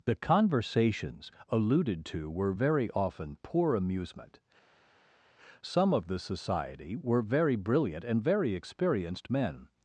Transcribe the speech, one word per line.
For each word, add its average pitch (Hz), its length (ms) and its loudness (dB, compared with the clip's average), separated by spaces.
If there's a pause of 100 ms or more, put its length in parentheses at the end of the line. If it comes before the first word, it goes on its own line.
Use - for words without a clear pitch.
"The 117 100 2
conversations 117 1160 2 (180)
alluded 113 560 2
to 78 240 -6
were 95 240 0
very 127 400 0
often 87 520 -4
poor 165 320 0
amusement. 92 640 -4 (1200)
Some 196 320 2
of 104 140 2
the 90 140 -2
society 78 760 -4
were 120 260 0
very 131 340 2
brilliant 104 480 0
and 117 180 0
very 156 320 0
experienced 92 800 -2
men." 90 380 -2 (160)